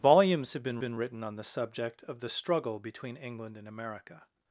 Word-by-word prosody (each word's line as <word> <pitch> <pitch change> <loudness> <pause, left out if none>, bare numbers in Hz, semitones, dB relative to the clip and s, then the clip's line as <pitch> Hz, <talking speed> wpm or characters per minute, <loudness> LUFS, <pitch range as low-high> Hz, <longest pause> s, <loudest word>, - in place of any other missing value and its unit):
Volumes 150 -2 +9
have - - -5
been 125 -3 -2
been 120 -2 -3
written 115 -1 -4
on 105 -1 -6
the 110 - -8
subject 115 +1 -3
of 120 - -9
the 120 - -5
struggle 155 - +2
between 120 +3 -9
England 115 -4 -10
and 105 0 -15
America. 110 -1 -10
115 Hz, 200 wpm, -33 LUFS, 110-130 Hz, -, Volumes